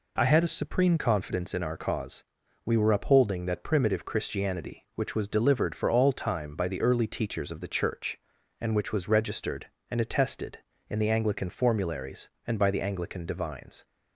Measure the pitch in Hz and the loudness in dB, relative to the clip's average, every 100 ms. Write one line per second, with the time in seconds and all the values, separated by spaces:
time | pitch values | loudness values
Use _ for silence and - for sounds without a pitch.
0 | _ - 120 156 170 - 151 - 180 165 | _ 0 4 4 4 -2 -2 2 2 4
1 | - 104 - 92 90 92 82 80 - 76 | 2 2 0 -4 -2 -4 -4 -4 -2 -4
2 | 67 - _ _ _ _ - 113 107 104 | -6 -12 _ _ _ _ 0 4 4 2
3 | - 135 110 92 90 90 - 151 117 92 | 6 6 6 0 -2 -4 0 2 2 0
4 | - - - 101 98 90 - - _ - | -2 -4 -2 -2 -2 -4 -6 -14 _ -6
5 | 107 110 101 107 123 127 90 - 90 120 | -4 -2 0 0 2 2 0 0 0 2
6 | 135 - - 87 73 76 90 95 123 123 | 2 0 -4 -4 -6 -4 -4 0 2 2
7 | 110 - 107 - 73 82 87 - 90 - | 0 -2 -4 -4 -6 -6 -6 -2 -2 -2
8 | - - _ _ _ _ 113 107 - 104 | -10 -10 _ _ _ _ -2 -2 0 -4
9 | 90 110 110 - - 69 - _ _ 117 | 2 2 2 -4 -4 -6 -10 _ _ -4
10 | 113 - 131 - 58 - _ _ _ 107 | -2 0 0 -2 -8 -10 _ _ _ 0
11 | 107 113 107 101 92 - 123 110 87 71 | 2 2 0 0 -4 0 2 2 0 -4
12 | 65 - - _ - 107 98 98 90 95 | -6 -10 -14 _ -6 2 2 2 -2 -4
13 | 85 90 85 87 80 69 - - _ _ | -4 -6 -6 -4 -4 -6 -14 -18 _ _
14 | _ | _